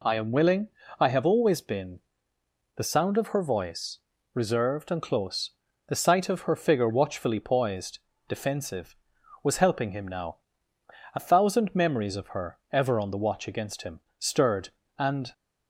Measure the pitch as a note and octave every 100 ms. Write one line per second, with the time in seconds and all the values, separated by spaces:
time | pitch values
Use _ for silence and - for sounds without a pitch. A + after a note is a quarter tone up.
0 | A#2 A2 A2 B2+ E3+ F#3 G#3+ _ - -
1 | C#3+ C3 C#3+ A3+ A3+ E3+ - G2+ F#2 F2+
2 | _ _ _ _ _ _ _ - A2+ D3+
3 | F#3 G#3 G#3+ G#3 D#3+ A2 F2+ E2 - -
4 | _ _ _ B2+ G#2+ A#2 A#2+ D3 - E3+
5 | - B2 F#2+ - - _ _ _ _ -
6 | - F#3 F#3 F3+ - D#3 - C#3+ A#2 A2+
7 | D3 - C3 G#2+ - B2+ A2+ F#2+ - -
8 | _ _ _ B2+ C#3 C#3+ C#3 F#2 - _
9 | _ _ _ - D3 C#3 F#3 - A2+ G2
10 | F#2+ F#2 E2+ - _ _ _ _ - -
11 | - D3 - F3 G#3 A#3+ G#3 F3+ E3+ B2+
12 | G#2 G2 - G2+ F2 - _ C#3 C3 A#2
13 | G2+ G2+ G#2+ F#2+ - G2 G#2+ - F2+ D#2+
14 | _ _ - - B2+ G2 F2+ _ _ -
15 | C#3 C#3 B2 _ _ _